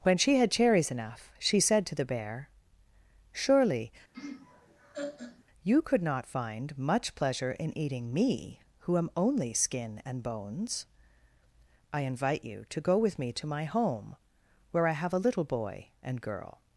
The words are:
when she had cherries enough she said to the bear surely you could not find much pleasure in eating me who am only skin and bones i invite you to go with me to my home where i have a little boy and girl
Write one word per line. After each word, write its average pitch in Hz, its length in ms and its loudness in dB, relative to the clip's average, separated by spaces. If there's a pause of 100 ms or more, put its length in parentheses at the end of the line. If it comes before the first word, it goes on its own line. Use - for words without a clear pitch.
when 185 140 6
she 277 200 6
had 240 120 6
cherries 220 400 4
enough 117 480 -10
she - 220 2
said 214 260 4
to - 100 -8
the 143 100 0
bear 120 440 -6 (800)
surely 202 640 4 (1700)
you 247 200 4
could 254 200 2
not 143 240 -2
find 123 520 -6
much 151 380 0
pleasure 127 360 -2
in - 260 -6
eating 127 360 -4
me 196 480 0 (180)
who 175 180 0
am 170 180 0
only 196 380 0
skin 113 520 -4
and 127 180 -6
bones 113 640 -6 (1040)
i 147 100 -2
invite 135 420 -2
you 107 260 -12
to - 120 -6
go 180 160 2
with 220 220 0
me 123 140 -4
to - 120 -8
my 151 200 -4
home 143 500 -2 (560)
where 170 160 2
i 160 60 2
have 165 200 -2
a 185 60 2
little 196 240 2
boy 113 460 -4 (120)
and 127 200 -6
girl - 420 -10 (140)